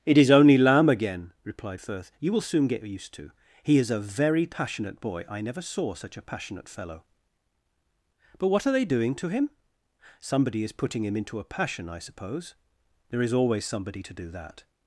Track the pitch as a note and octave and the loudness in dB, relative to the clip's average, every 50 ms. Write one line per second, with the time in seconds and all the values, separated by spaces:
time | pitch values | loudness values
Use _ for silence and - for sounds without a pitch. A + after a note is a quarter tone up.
0 | _ D#3+ D3 D3 C#3 B2+ C#3 C#3+ D3 D3 C#3 B2+ C3 C3 C3+ D3 D#3 D3+ C3 G2+ | _ 6 6 8 8 10 10 10 10 10 10 8 8 6 6 6 6 4 4 2
1 | A2 G2+ F#2 F2+ F2 F2 _ _ _ G#2 G2+ - - G#2 F#2 F2+ - - G#2 F#2 | 0 -4 -4 -8 -12 -14 _ _ _ -14 -14 -10 -10 -10 -10 -10 -10 -10 -10 -10
2 | F2+ - _ _ D3 F3 A3 A3 - - - D#3+ C#3+ B2 B2 G#2+ A2 G#2 G2 F2+ | -10 -14 _ _ -4 -2 -2 -2 -2 0 0 0 2 0 -2 -4 -6 -10 -12 -12
3 | - - - - D2 D2+ _ _ _ _ _ _ _ D3 D3 C#3 B2 A2 A#2 G#2 | -14 -16 -18 -18 -18 -18 _ _ _ _ _ _ _ 4 4 4 4 2 -2 -4
4 | G#2 G2+ G2 A#2+ D3 D#3 D#3+ E3 E3+ E3 - - B2+ B2 - - G#2+ G2 G2 _ | -4 -6 -2 0 0 2 2 0 -2 -2 -4 -6 -6 -6 -4 -8 -8 -8 -8 _
5 | - A2+ F2+ E2+ F2 - G#2 G#2 G#2+ A2+ B2+ F3+ F3 - - G#3 F3 A2 F2 - | -8 -8 -6 -8 -8 -10 -10 -8 -8 -8 -8 -10 -12 -8 -6 -4 -4 -6 -6 -10
6 | - G2+ - G#2 - - - G#2 - - G2+ F2+ - - - - F#2 E2+ D#2+ D#2+ | -14 -16 -16 -16 -14 -12 -12 -12 -10 -12 -14 -14 -14 -16 -14 -14 -12 -12 -14 -16
7 | _ _ _ _ _ _ _ _ _ _ _ _ _ _ _ _ _ _ _ _ | _ _ _ _ _ _ _ _ _ _ _ _ _ _ _ _ _ _ _ _
8 | _ _ _ _ _ _ - _ F#3 F#3+ F#3+ G3+ - C#4 C4+ C4 C4 F3 C#3 A#2 | _ _ _ _ _ _ -8 _ 0 0 0 2 0 0 0 0 0 0 0 0
9 | A2+ A#2+ C#3 - - E3+ F#3+ B3+ C#4+ D4 _ _ _ _ _ _ _ _ _ _ | 0 -2 -2 -4 -6 -4 -2 -2 -2 -4 _ _ _ _ _ _ _ _ _ _
10 | _ - _ _ - - C#3 C3+ C3+ B2 G#2+ A2 G#2+ G#2+ - - - - - A#2+ | _ -20 _ _ -8 -2 0 2 2 2 0 -4 -6 -6 -6 -6 -6 -4 -4 -4
11 | G#2+ G#2 G#2 G#2+ G#2+ - - G#2+ G2 _ - - F#3 - - - F2+ E2+ E2+ E2+ | -4 -2 -2 -4 -6 -6 -8 -12 -10 _ -6 -6 -6 -6 -6 -10 -10 -12 -12 -14
12 | - - - - - - A#2+ E3+ E3+ - - _ _ _ _ _ _ _ _ _ | -14 -16 -16 -14 -12 -10 -10 -10 -12 -14 -20 _ _ _ _ _ _ _ _ _
13 | _ _ - A#2+ B2 A2+ A#2+ B2+ B2+ A#2+ A2+ G#2 - - - G#2 F#2+ G2+ G2 G2 | _ _ -2 -2 0 0 2 2 2 2 0 -2 -4 -6 -8 -8 -8 -8 -10 -12
14 | F2+ - F2+ - F2+ E2 E2+ F2+ D#2+ D2+ - - _ _ _ _ _ | -14 -14 -12 -12 -12 -12 -12 -14 -14 -16 -18 -20 _ _ _ _ _